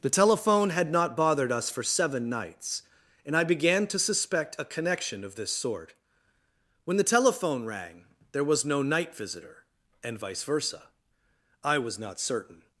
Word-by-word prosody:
The 135 Hz, -, -1 dB
telephone 205 Hz, +1 st, +5 dB
had 175 Hz, -2 st, 0 dB
not 170 Hz, 0 st, +2 dB
bothered 155 Hz, -5 st, +2 dB
us 120 Hz, -1 st, -1 dB
for 120 Hz, -, -5 dB
seven 130 Hz, -7 st, +1 dB
nights, 115 Hz, -9 st, -5 dB, 0.4 s
and 150 Hz, +3 st, -1 dB
I 165 Hz, -, +6 dB
began 175 Hz, +4 st, +3 dB
to 200 Hz, -1 st, -2 dB
suspect 195 Hz, -5 st, +1 dB
a -, -, -5 dB
connection 170 Hz, -, -3 dB
of 100 Hz, -1 st, -12 dB
this -, -, -3 dB
sort: -, -, -4 dB, 0.9 s
when 180 Hz, +3 st, -1 dB
the 200 Hz, -, +5 dB
telephone 195 Hz, -, +3 dB
rang, 85 Hz, -5 st, -10 dB, 0.3 s
there 140 Hz, -, -1 dB
was 150 Hz, 0 st, +2 dB
no 140 Hz, -1 st, 0 dB
night 160 Hz, +4 st, 0 dB
visitor, 105 Hz, -3 st, -11 dB, 0.4 s
and 115 Hz, -1 st, -7 dB
vice 95 Hz, -2 st, -6 dB
versa. 150 Hz, +1 st, -2 dB, 0.8 s
I 145 Hz, +1 st, +3 dB
was 115 Hz, -6 st, -4 dB
not 100 Hz, -5 st, -11 dB
certain. -, -, -4 dB
150 Hz, 165 wpm, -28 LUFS, 120-175 Hz, 0.9 s, I